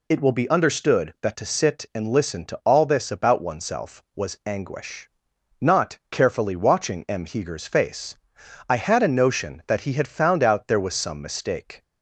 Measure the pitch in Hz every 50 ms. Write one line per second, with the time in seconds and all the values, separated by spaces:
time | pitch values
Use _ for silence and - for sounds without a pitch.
0 | _ _ 160 - 143 135 120 123 120 - 156 180 160 147 - - - 156 123 95
1 | 80 78 - _ - 107 - - 110 - - - 160 151 147 - - _ _ 113
2 | 107 110 120 143 147 - - 87 82 - - - _ 113 131 147 156 143 151 123
3 | - - 104 92 - 117 123 - 87 87 78 82 - - - 62 - - - -
4 | _ _ _ - 101 92 - _ _ 104 104 98 92 - - - - - - -
5 | - _ _ _ _ _ _ _ _ _ _ _ 123 151 190 175 113 - - _
6 | _ _ - - 135 123 - - 110 101 92 87 92 123 170 185 - - 101 85
7 | - - 104 92 85 80 - 117 90 82 82 78 - - - 156 98 71 - -
8 | - - - _ _ _ _ _ - - - - - - 127 117 - - 214 240
9 | 220 170 131 127 127 131 123 - - 76 - - _ - 113 104 - 143 123 147
10 | 143 - - - 160 165 185 165 127 113 107 101 _ - 113 104 95 95 - -
11 | - 87 78 73 71 76 - - - 107 90 - _ _ - - _ _ _ _